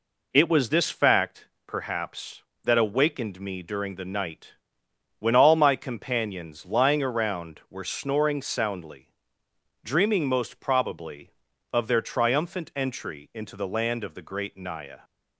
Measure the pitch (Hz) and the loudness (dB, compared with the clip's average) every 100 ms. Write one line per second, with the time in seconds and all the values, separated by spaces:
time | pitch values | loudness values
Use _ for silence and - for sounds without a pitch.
0 | _ _ _ 139 160 160 117 156 - - | _ _ _ 2 4 2 2 -2 -4 0
1 | 139 107 95 - - _ - 101 95 87 | 2 2 0 -8 -20 _ -10 -10 -6 -6
2 | 85 - - - _ _ - 117 110 110 | -8 -10 -14 -16 _ _ 2 2 2 2
3 | 156 156 110 90 98 92 85 101 101 92 | 0 0 -8 -6 -6 -6 -6 -4 -4 -6
4 | 92 101 90 78 - _ _ _ _ _ | -6 -4 -4 -8 -20 _ _ _ _ _
5 | _ _ 110 123 143 160 147 131 - 117 | _ _ 4 8 8 8 4 4 -4 -8
6 | - 123 110 92 82 78 90 110 131 147 | -2 -2 -2 -4 -8 -12 -2 4 4 4
7 | 135 117 110 90 85 - _ 95 92 - | 0 0 0 -2 -6 -14 _ -10 -8 -6
8 | 135 143 151 147 - - 107 95 80 71 | -2 2 2 0 -4 -2 -2 -2 -8 -14
9 | _ _ _ _ _ _ _ _ - 147 | _ _ _ _ _ _ _ _ -2 0
10 | 214 208 143 127 117 - - 131 113 82 | 2 2 2 0 0 -6 0 2 2 -4
11 | 80 73 - _ _ _ _ 120 110 120 | -10 -10 -18 _ _ _ _ -2 2 0
12 | - - 117 135 175 185 156 139 135 - | 2 0 2 2 0 -6 -8 -4 -4 -4
13 | 98 73 73 110 110 98 98 107 117 120 | -10 -10 -12 -12 -10 -6 -2 0 0 -2
14 | 101 80 80 98 101 95 90 80 71 67 | -6 -10 -8 -6 -6 -8 -8 -8 -10 -16
15 | _ _ _ | _ _ _